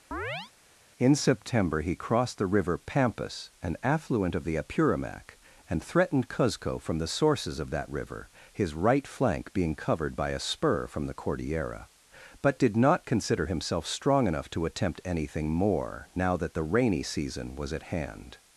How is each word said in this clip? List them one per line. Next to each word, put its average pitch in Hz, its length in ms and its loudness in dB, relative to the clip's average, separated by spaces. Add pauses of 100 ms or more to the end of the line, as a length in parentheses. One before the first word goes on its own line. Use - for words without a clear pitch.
(960)
In 131 160 6
September 104 680 2
he 82 160 -2
crossed - 420 0
the 107 80 0
river 90 320 2
Pampas, - 720 -2 (140)
an 87 200 -2
affluent 120 520 0
of 76 100 -2
the 80 120 -2
Apurimac, 71 840 -2 (280)
and 85 160 -2
threatened 160 460 2
Cuzco 92 500 0
from 82 200 -2
the 80 80 -2
sources 107 520 0
of 67 120 -6
that 71 180 -4
river, 60 400 -8 (240)
his 82 220 0
right 117 320 2
flank 85 480 -2
being 82 200 2
covered 80 400 -2
by 71 160 -2
a 69 80 -4
spur 80 480 0
from 73 200 -4
the 67 80 -6
Cordillera, 65 760 -4 (540)
but 139 160 2
did 110 180 4
not 135 300 4
consider 90 400 2
himself 85 400 -2
strong 139 400 2
enough 73 240 -2
to 82 160 -2
attempt 82 360 -2
anything 78 460 -2
more 78 640 0
now 90 220 2
that 82 160 -4
the 80 100 -2
rainy 90 400 2
season 65 520 -6
was 71 180 -6
at 76 120 -6
hand. 60 520 -6 (200)